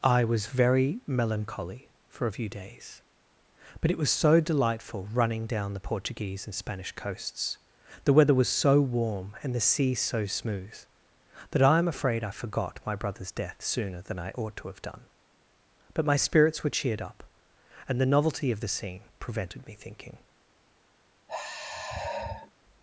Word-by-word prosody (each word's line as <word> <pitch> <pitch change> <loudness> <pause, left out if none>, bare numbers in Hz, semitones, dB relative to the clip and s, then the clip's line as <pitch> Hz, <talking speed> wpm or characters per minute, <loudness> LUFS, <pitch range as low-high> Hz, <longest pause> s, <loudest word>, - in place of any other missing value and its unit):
I 125 -2 +6
was 115 -3 0
very 130 - +3
melancholy 110 - -3 0.2
for 125 - -5
a 115 - 0
few 110 +1 -5
days; 95 -1 -13 0.8
but 160 - +2
it 175 - 0
was 150 - +3
so 160 +1 +6
delightful 115 - 0
running 115 -2 +1
down 105 -3 -3
the 100 -1 -9
Portuguese 100 -3 -5
and 105 - -9
Spanish 100 -2 -6
coasts, - - -5 0.5
the 140 - +6
weather 145 -1 +8
was 130 -1 +4
so 140 0 +5
warm, 110 -6 -1
and 135 -4 -3
the 120 -2 +2
sea 130 -2 +4
so 110 -2 0
smooth, 100 0 -5 0.7
that - - +3
I 150 +5 +8
am 175 +1 +3
afraid 130 -7 -1
I 105 - -4
forgot 105 0 -5
my - - -1
brother's - - -6
death - - -7
sooner 90 -3 -2
than 90 -1 -7
I 95 +3 -6
ought 110 -3 -5
to - - -10
have - - -14
done; - - -12 0.9
but 160 - +1
my 145 -1 +4
spirits 155 +2 +5
were 150 - 0
cheered 115 -7 -1
up, - - -13 0.6
and 130 0 -1
the 130 +1 +3
novelty 145 -3 +3
of 105 - -6
the 115 - -4
scene 95 -2 -4 0.2
prevented - - -7
me - - -14
thinking. - - -16
120 Hz, 160 wpm, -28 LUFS, 105-140 Hz, 0.9 s, weather